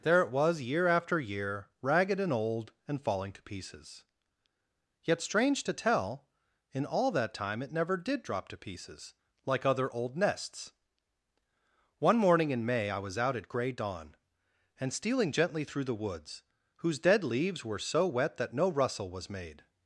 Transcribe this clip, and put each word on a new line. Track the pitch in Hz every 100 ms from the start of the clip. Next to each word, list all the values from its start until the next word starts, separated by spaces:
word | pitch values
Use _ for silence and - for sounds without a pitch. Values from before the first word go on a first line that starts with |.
There | 151 180
it | 127
was | 131 160 165
year | 120 151 180
after | 170 170 170
year, | 113 101 101 101 - _
ragged | 127 160 190 190
and | 190
old, | 120 110 113 110 _ -
and | 143
falling | 127 98 98
to | 95
pieces. | - 98 - 80 - - _ _ _ _ _ _ _ _ _ _
Yet, | - 165
strange | - 202 262 277
to | -
tell, | - 226 208 95 127 _ _ _ _ _
in | 135 147
all | 175 262
that | 165 113
time | - 101 107
it | 135
never | 160 165 185
did | 175 277
drop | - 98 -
to | 95
pieces, | - 87 - - - _ _ _
like | - 127 135
other | 127 127
old | 120 120 139
nests. | 196 95 - - - _ _ _ _ _ _ _ _ _ _ _ _ _
One | 151 226
morning | 190 170 156
in | 123 113
May | 123 104
I | 98
was | 98 95
out | 127 117
at | 90
gray | 120 127
dawn, | 123 107 87 78 _ _ _ _ _ _ _
and | 131
stealing | - 208 262 156
gently | 151 160 156 147
through | 143
the | 131
woods, | 107 104 85 78 - _ _ _ _
whose | 165 139
dead | 170 214
leaves | 147 143 180 165
were | 117 101
so | - 151 185
wet | 123 151 -
that | 117
no | 120 185
rustle | 139 123 - 95
was | 92 90
made. | 98 85 76 _ _